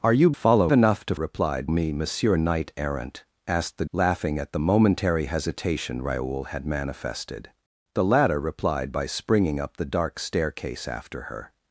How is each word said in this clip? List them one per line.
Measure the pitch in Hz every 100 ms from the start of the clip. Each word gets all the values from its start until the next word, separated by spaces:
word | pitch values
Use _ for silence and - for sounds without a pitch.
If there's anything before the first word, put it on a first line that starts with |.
"Are | 117
you | 120 170
follow | 143 - 117 160
enough | 135 113 101 -
to |
replied | 85 80 - 82 67 71
me, | 85 80
monsieur | 73 78 - 117
knight | 90 82 82 78
errant?" | - 73 69 65 - _ _ -
asked | 85 80 -
the | 80
laughing | 87 90 87 82 73
at | 71
the | 78
momentary | 80 107 110 90 92 82
hesitation | 71 82 82 - 92 78 - 62
Raoul | 67 64 64 67
had | 67 73
manifested. | 69 73 69 65 64 57 - - - _ _ _ _
The | -
latter | 95 127 127 76
replied | 76 - 92 73 65
by | 76 69
springing | - - 107 90 71
up | 71
the | -
dark | 76 90 80 -
staircase | - 90 78 - 67 60 -
after | 57 - 62
her. | - 55 - _ _